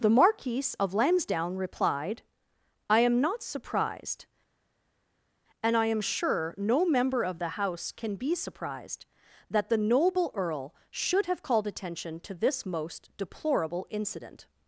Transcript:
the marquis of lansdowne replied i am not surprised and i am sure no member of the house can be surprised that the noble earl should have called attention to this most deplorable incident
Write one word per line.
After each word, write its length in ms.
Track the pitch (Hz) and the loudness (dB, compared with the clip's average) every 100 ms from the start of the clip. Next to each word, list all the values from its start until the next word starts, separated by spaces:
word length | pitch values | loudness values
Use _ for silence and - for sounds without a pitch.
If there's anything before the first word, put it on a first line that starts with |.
the 80 | 214 | 6
marquis 540 | 226 370 - 262 233 269 - | 6 6 4 -4 -4 -4 -2
of 160 | 190 | -2
lansdowne 640 | 196 277 359 - 170 170 190 | 2 2 2 2 -2 -2 -4
replied 640 | 185 - 185 143 160 240 _ _ _ _ _ _ - | -6 0 0 0 -4 -6 _ _ _ _ _ _ 2
i 120 | 220 | 4
am 200 | 247 240 | 6 4
not 220 | 285 466 | 2 -2
surprised 840 | - 269 - 208 139 87 - - - _ _ _ _ _ _ _ _ _ _ _ _ _ | -6 -8 -4 -2 -2 -4 -10 -12 -14 _ _ _ _ _ _ _ _ _ _ _ _ _
and 140 | 226 233 | 0 2
i 80 | |
am 160 | 220 220 | 2 0
sure 520 | 202 - 339 190 160 156 | -2 -2 0 0 -2 -2
no 280 | 202 262 | 2 2
member 380 | 370 269 262 254 | 4 2 2 0
of 160 | 185 165 | -2 -2
the 160 | 170 | -6
house 380 | 202 196 175 - | -2 -4 -4 -10
can 240 | - 220 196 | -8 -6 -4
be 180 | 262 | -2
surprised 720 | 349 - - 156 135 98 - - _ _ - _ | -4 -4 -8 -8 -8 -10 -14 -16 _ _ -20 _
that 200 | 208 208 | -2 2
the 80 | 220 | 0
noble 520 | 214 247 349 370 349 | 4 4 4 2 -2
earl 400 | 214 175 151 139 _ _ | -2 -2 -4 -6 _ _
should 340 | - - 370 | -6 0 0
have 160 | 370 349 | 0 -4
called 260 | - 226 202 | 2 0 0
attention 520 | - 185 170 170 165 | -6 -8 -6 -6 -8
to 140 | - | -10
this 320 | 175 233 - | -2 0 0
most 460 | 185 170 156 - _ | -4 -4 -4 -10 _
deplorable 720 | - 202 - 311 247 160 175 - | -10 -10 -4 0 0 0 -4 -4
incident 560 | 214 208 156 113 - - _ | -4 -4 -6 -12 -18 -20 _